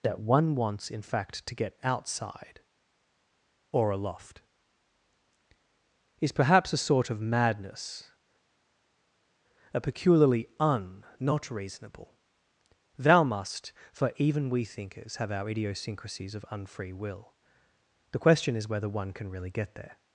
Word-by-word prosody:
That - - -1
one 140 +7 +4
wants 105 -4 -2
in 110 - -9
fact 105 -1 -5
to - - -8
get - - -5
outside, - - -4 1.1
or 110 -3 +3
aloft, 100 -2 -6 1.8
is 150 -4 0
perhaps 170 +7 +6
a 155 - +1
sort 130 -5 +3
of 110 -2 -4
madness, 110 -3 -1 1.6
a - - +1
peculiarly 150 -10 +5
un 105 -11 0
not 145 +2 -1
reasonable 100 -5 -11 0.8
"thou 165 +5 +8
must", 105 -8 -5 0.2
for - - -1
even 145 -1 +2
we 125 -1 0
thinkers 105 +2 -12
have 110 -3 -4
our 100 +1 -4
idiosyncrasies 105 -1 -6
of 105 - -11
"unfree 100 -2 -10
will": 100 0 -10 0.8
the - - -3
question 160 -5 +5
is 110 0 -5
whether 105 -1 -3
one 100 -2 -5
can 100 0 -10
really 90 0 -9
get 105 +1 -5
there. - - -16
110 Hz, 125 wpm, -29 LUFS, 100-135 Hz, 1.8 s, thou